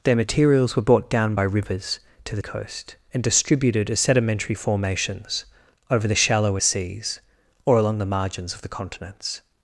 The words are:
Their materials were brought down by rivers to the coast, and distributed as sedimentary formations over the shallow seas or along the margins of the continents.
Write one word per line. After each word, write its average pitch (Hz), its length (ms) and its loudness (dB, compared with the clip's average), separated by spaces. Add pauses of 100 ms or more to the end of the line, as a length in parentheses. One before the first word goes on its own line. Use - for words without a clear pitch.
Their 127 120 4
materials 131 600 2
were 123 60 2
brought 110 280 4
down 110 260 0
by 98 100 0
rivers 98 560 -2 (260)
to 110 120 -8
the 101 60 -6
coast, - 580 -12 (160)
and 123 100 -2
distributed 117 680 2
as 113 100 -2
sedimentary 113 540 2
formations 98 920 -4 (460)
over 113 160 2
the 104 80 2
shallow 107 440 2
seas 95 640 -4 (440)
or 127 120 6
along 107 220 2
the 101 60 -2
margins 95 480 -4
of - 80 -12
the - 80 -12
continents. - 720 -10 (220)